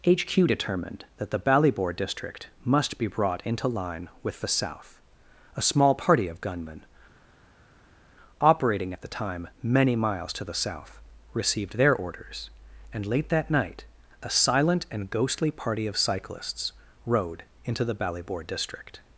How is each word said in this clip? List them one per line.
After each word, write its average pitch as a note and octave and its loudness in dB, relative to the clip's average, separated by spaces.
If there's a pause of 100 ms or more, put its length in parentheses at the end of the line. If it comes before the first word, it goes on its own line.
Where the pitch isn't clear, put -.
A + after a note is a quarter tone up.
H F3+ 4
Q F#3 4
determined F#2+ -2 (140)
that G#2+ -4
the G#2 0
Ballybor C3 4
district - -6 (160)
must C3+ 2
be A2+ 0
brought F#2+ -2
into A#2 -2
line F2+ -4 (160)
with - -4
the - -4
south, - -6 (540)
a - -4
small C#3 4
party C3 4
of E2+ -10
gunmen, E2 -8 (1500)
operating A2+ 4
at F2+ -10
the - -12
time F2+ -6 (140)
many B2+ 4
miles G2+ 0
to - -8
the F2+ -8
south, - -8 (320)
received G#2+ -2
their C3+ 6
orders, - -8 (440)
and G#2+ -4
late B2 0
that D#3 0
night B2+ -2 (380)
a D3 -10
silent D3+ 2
and G2+ -4
ghostly C3+ 0
party A2 -2
of G2 -4
cyclists - -4 (340)
rode F#2+ 0 (220)
into A#2+ -2
the A2+ -2
Ballybor F2 -4
district. - -10 (160)